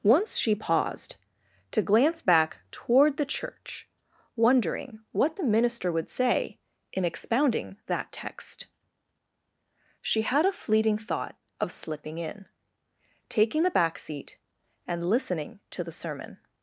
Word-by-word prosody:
Once 290 - +5
she 215 -2 +4
paused 165 -6 -1 0.5
to - - +2
glance 290 +11 +4
back 160 - +4
toward 280 +4 +4
the 295 - +1
church, 280 - -6 0.5
wondering 230 -1 +2
what 310 +3 +1
the 380 - -5
minister 235 -5 +2
would 165 -1 -2
say 255 -1 0 0.4
in 190 - -1
expounding 230 - 0
that - - -2
text. - - -3 1.3
She 220 - +2
had 280 +9 +2
a 390 - +3
fleeting 220 - +2
thought 220 +2 -5 0.2
of - - -1
slipping 155 0 -3
in, 170 +4 -6 0.8
taking 225 +9 +2
the 365 - +3
back 165 - +2
seat 145 -3 -6 0.5
and 170 0 -2
listening 185 - -1
to 175 - -3
the 165 - -8
sermon. 155 -4 -5
220 Hz, 130 wpm, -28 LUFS, 170-255 Hz, 1.3 s, Once